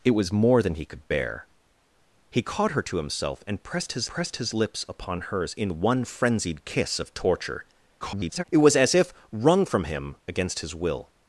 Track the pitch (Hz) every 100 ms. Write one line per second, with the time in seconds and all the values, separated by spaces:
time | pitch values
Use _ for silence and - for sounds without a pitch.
0 | 131 107 90 104 113 123 98 78 76 -
1 | - 73 60 57 - _ _ _ _ _
2 | _ _ _ 127 - - 208 143 - 87
3 | 73 - 73 67 - 101 - 175 - 127
4 | 107 - 175 - 113 110 107 - - -
5 | - 87 - 98 80 - 101 82 104 127
6 | 117 - 120 113 87 78 - - - -
7 | 76 - 92 85 - - - _ _ _
8 | - 98 85 - 180 160 147 139 127 175
9 | 180 - - 107 131 185 190 107 78 73
10 | 69 69 - 87 92 - 78 80 85 67
11 | - _